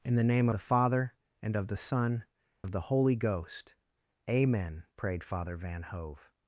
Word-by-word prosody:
"In 125 Hz, -, +1 dB
the 120 Hz, -, +4 dB
name 120 Hz, 0 st, +5 dB
the 110 Hz, -, 0 dB
Father 125 Hz, +4 st, +3 dB, 0.3 s
and 110 Hz, -1 st, -2 dB
of 100 Hz, -2 st, -1 dB
the 100 Hz, -1 st, -4 dB
Son 120 Hz, 0 st, +1 dB, 0.4 s
of 95 Hz, -, -8 dB
the 95 Hz, -2 st, -3 dB
Holy 130 Hz, +3 st, +4 dB
Ghost, 105 Hz, -7 st, -4 dB, 0.5 s
Amen," 110 Hz, -11 st, +2 dB
prayed 90 Hz, -4 st, -4 dB
Father 85 Hz, -2 st, -6 dB
Van 85 Hz, -1 st, -8 dB
Hove. 80 Hz, -5 st, -11 dB
105 Hz, 165 wpm, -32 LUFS, 90-125 Hz, 0.5 s, name